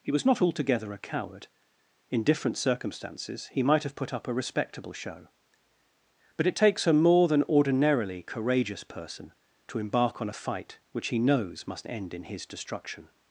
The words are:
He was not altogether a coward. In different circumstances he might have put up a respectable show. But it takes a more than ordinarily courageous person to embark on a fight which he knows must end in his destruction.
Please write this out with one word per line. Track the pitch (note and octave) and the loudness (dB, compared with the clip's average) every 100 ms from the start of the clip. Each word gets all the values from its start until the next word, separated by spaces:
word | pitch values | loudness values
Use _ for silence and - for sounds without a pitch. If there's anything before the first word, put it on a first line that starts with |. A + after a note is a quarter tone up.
He | - | 0
was | C#3+ | 2
not | B3+ B3 | 4 4
altogether | F3+ - C3+ A#2 G#2 | 4 2 0 0 -2
a | G2+ | -10
coward. | - C#3 F#2+ F#2+ - _ _ _ _ _ _ | -6 -6 -6 -12 -20 _ _ _ _ _ _
In | A#2+ | 2
different | A2+ D#3 - G2 | 4 4 0 0
circumstances | C3+ B2 A2 - F2+ E2+ - A2 - | 0 0 -4 -8 -12 -10 -10 -10 -8
he | C#3 | -4
might | B2+ D3+ | 2 2
have | C#3+ | 0
put | - C3 | -6 -6
up | B2 - | -6 -4
a | |
respectable | A#2+ - - C3+ - F#2 | -4 -2 -4 -4 -8 -12
show. | F2+ G#2 F2 F2+ _ _ _ _ _ _ _ _ _ _ - | -10 -10 -12 -18 _ _ _ _ _ _ _ _ _ _ -2
But | D#3+ | -2
it | |
takes | F3+ G#3+ - F3 | 4 4 4 4
a | |
more | D#3 E3 F3 F3 | 6 8 6 6
than | D3 | 4
ordinarily | - D3 C#3 C3 D3 C#3 G2 F#2 | 4 4 4 4 4 2 0 -6
courageous | - A#2+ A2+ B2+ G#2+ F#2+ | -8 -4 0 2 0 -6
person | - - E2 - F#2+ _ _ _ - | -10 -12 -12 -14 -16 _ _ _ -8
to | A#2 | -6
embark | G#2+ A#2+ A#2+ - | 0 2 2 0
on | G#2+ | -8
a | |
fight | - - G2 - - _ | -6 -6 -6 -10 -20 _
which | A#2+ - | -8 -4
he | A#2 | 0
knows | B2 C#3 F#2+ E2 - | 4 2 0 -8 -10
must | F2+ - | -10 -8
end | A2+ F#2 | -8 -8
in | F2 | -10
his | E2+ G2 | -10 -10
destruction. | - E2+ - G#2 - - D#2+ _ _ | -10 -12 -8 -8 -8 -14 -16 _ _